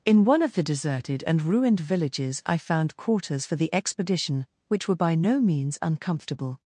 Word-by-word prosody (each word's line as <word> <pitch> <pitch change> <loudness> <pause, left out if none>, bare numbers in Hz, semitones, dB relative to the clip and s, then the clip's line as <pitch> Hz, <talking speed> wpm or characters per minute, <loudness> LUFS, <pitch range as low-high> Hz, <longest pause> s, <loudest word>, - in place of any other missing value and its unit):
In 215 -1 +7
one 285 +7 +6
of 310 -8 0
the 175 - +2
deserted 140 -3 -3
and 160 -1 +2
ruined 220 +5 +3
villages, 145 -5 -2
I 170 - +1
found 160 -2 -1
quarters 170 -11 -1
for 170 - -3
the 160 0 -1
Expedition, 175 -7 -1 0.2
which 210 -3 -1
were 195 - +2
by 170 -1 +2
no 200 +12 +3
means 145 - +1
uncomfortable. 150 -5 -4
165 Hz, 175 wpm, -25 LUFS, 145-195 Hz, 0.2 s, In